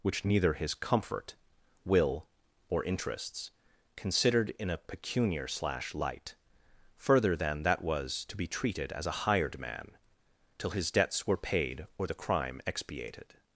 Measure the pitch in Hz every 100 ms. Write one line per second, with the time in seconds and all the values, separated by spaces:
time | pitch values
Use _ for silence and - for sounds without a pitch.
0 | 98 - 98 101 87 76 78 - - 117
1 | - 50 - - _ _ _ _ 92 92
2 | 73 71 - _ _ _ _ 85 - 95
3 | - 57 - - - _ _ _ _ -
4 | 98 - 127 120 107 - 98 85 - -
5 | - 123 113 80 65 - 76 64 - 76
6 | 71 62 - - _ _ _ - - _
7 | - 135 107 82 78 76 80 90 85 76
8 | 67 - - 98 85 - 123 82 71 -
9 | 76 - - 101 73 65 62 55 - -
10 | _ _ _ _ _ - - 98 85 101
11 | - - - 95 - 92 67 65 - -
12 | 95 - - 90 65 64 - - - 69
13 | 58 - - - _